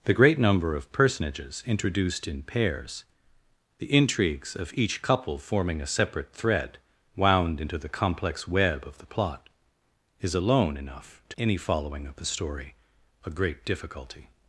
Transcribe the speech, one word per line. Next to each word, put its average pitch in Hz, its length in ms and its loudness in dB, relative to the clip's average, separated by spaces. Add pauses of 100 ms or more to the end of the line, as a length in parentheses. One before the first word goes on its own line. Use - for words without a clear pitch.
The 101 100 6
great 139 240 8
number 92 360 4
of - 160 -8
personages 76 760 0
introduced 98 600 -2
in 71 140 -8
pairs, 76 640 -4 (720)
the - 160 -4
intrigues 104 600 2
of - 180 -8
each - 300 -2
couple 82 340 0
forming 87 420 -2
a 69 60 -6
separate - 480 -2
thread 95 460 -2 (360)
wound 90 460 4
into 76 160 -6
the 76 120 -10
complex - 580 -2
web 90 400 2
of - 100 -16
the - 80 -20
plot, 87 420 -6 (720)
is 90 140 -4
alone 92 420 2
enough 67 540 -14
to - 80 -14
any 110 200 0
following 73 480 -4
of 71 120 -14
the 85 80 -12
story 71 500 -6 (500)
a 90 60 -8
great 82 340 -4
difficulty. - 640 -8 (200)